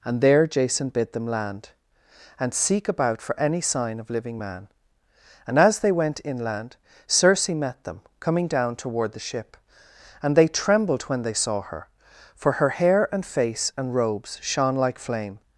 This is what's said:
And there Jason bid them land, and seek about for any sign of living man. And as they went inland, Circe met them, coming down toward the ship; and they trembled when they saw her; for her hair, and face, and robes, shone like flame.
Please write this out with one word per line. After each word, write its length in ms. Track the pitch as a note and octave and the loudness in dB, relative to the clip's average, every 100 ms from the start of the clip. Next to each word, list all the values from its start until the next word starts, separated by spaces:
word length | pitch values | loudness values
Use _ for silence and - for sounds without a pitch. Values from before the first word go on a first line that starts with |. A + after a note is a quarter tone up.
And 180 | B2 A#2+ | -4 4
there 260 | C3+ C#3+ D#3+ | 6 6 4
Jason 420 | C#3 B2+ - C3+ | 2 0 -2 -2
bid 240 | A#2+ A2+ | -2 -2
them 140 | A#2 A#2 | -4 -4
land, 420 | A2+ G#2 G2+ - _ _ _ _ - - - | -4 -6 -10 -16 _ _ _ _ -20 -20 -6
and 140 | B2+ | -4
seek 340 | - - G3+ G3+ | -2 0 0 -2
about 340 | F3 B2+ A2+ | 0 0 -2
for 180 | - - | -6 -2
any 220 | D3 E3+ | 0 0
sign 380 | - C3+ A#2 A2+ | -2 -2 -4 -6
of 100 | G#2+ | -6
living 300 | A#2 A#2+ A2+ | -6 -6 -8
man. 300 | G2+ F#2 G2 _ _ _ _ _ _ - - | -8 -10 -14 _ _ _ _ _ _ -18 0
And 120 | B2+ | 6
as 220 | G3 G#3+ | 6 6
they 120 | G#3 | 0
went 300 | F3 D#3 D3+ | 2 0 -2
inland, 540 | D3+ B2+ A#2 G#2 A#2 - _ - - | -8 -6 -4 -6 -8 -18 _ -20 -4
Circe 440 | - F3+ F#3+ - | 4 6 4 0
met 340 | D#3+ C#3 - | -4 -4 -6
them, 160 | - F2+ _ _ | -12 -12 _ _
coming 280 | - E3+ F3 | -2 0 0
down 280 | C#3 A#2+ A#2+ | 0 0 -4
toward 360 | C3 A#2 A2 | -6 -2 -2
the 160 | C#3 - | -4 -8
ship; 300 | B2 - - _ _ - - - - | -8 -10 -20 _ _ -20 -20 -20 -6
and 160 | D3 D3 | 2 4
they 100 | D#3+ | 4
trembled 540 | - - G#3+ G3+ C3 | 2 2 2 2 -2
when 180 | - B2+ | -2 -4
they 120 | A#2 | -2
saw 260 | G#2 - G2+ | -4 -2 -4
her; 260 | F#2+ D#2+ - _ _ - - | -6 -12 -12 _ _ -20 -20
for 200 | _ D3 | _ 0
her 160 | - C#3 | 2 0
hair, 400 | - F3 G3 G#3+ | 2 4 4 2
and 140 | F#3+ - | -4 -4
face, 480 | - A#2 A2 - - | -2 -2 -2 -6 -6
and 160 | C3 | -2
robes, 460 | B2 A2+ G#2 - - | 0 0 -2 -8 -12
shone 360 | - - C3 C3+ | -6 0 0 2
like 220 | B2+ A#2+ | -2 -2
flame. 420 | - A2+ G#2 G2+ _ | -6 -6 -6 -12 _